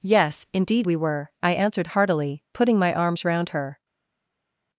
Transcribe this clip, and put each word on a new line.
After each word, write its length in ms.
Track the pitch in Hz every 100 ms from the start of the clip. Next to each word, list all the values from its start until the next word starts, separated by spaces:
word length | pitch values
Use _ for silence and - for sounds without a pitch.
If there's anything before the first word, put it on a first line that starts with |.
"Yes, 440 | 190 208 151 - -
indeed 360 | 185 185 226
we 120 | 180 165
were," 360 | 156 147 147 _
I 120 | 175
answered 440 | 175 208 202 165 202
heartily, 480 | 196 160 143 147 _
putting 260 | - 240 214
my 160 | 180
arms 300 | 170 175 170
round 260 | 175 170 170
her. 300 | 151 139 139 _ _ _ _ _ _ _ _ _